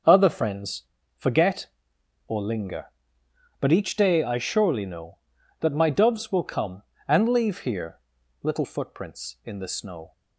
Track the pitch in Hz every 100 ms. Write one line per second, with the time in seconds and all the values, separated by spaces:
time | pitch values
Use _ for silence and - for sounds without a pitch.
0 | - 190 185 - 113 98 101 - _ _
1 | _ _ 135 120 180 185 - _ _ _
2 | _ _ _ 110 101 113 98 85 - _
3 | _ _ _ _ _ _ 139 180 202 -
4 | 196 165 123 123 - 214 202 120 95 85
5 | 82 _ _ _ _ _ 160 147 160 143
6 | 226 220 - 185 - - 101 95 _ _
7 | - 160 226 247 226 175 131 95 82 -
8 | _ _ _ _ 151 151 139 - 127 -
9 | 87 - - - - 101 95 - 98 87
10 | 80 _ _